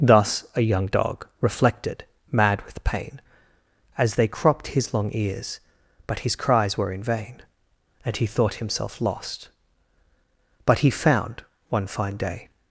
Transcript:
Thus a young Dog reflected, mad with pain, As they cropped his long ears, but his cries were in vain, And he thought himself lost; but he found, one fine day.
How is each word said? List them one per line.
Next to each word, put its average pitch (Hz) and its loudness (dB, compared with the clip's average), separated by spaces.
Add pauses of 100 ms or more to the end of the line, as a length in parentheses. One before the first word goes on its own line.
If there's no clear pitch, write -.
Thus 107 6
a 127 2
young 98 0
Dog - -2 (140)
reflected, - 0 (260)
mad 104 2
with - -18
pain, - -6 (800)
As 117 0
they 113 4
cropped - 2
his - -2
long 104 -2
ears, 95 -6 (480)
but - -4
his - -2
cries 110 2
were 98 -2
in 98 -10
vain, 113 -6 (600)
And - -4
he 117 0
thought 110 0
himself - -8
lost; - -6 (1160)
but 123 4
he 143 4
found, 117 0 (260)
one 101 -2
fine 101 -6
day. 95 -6 (200)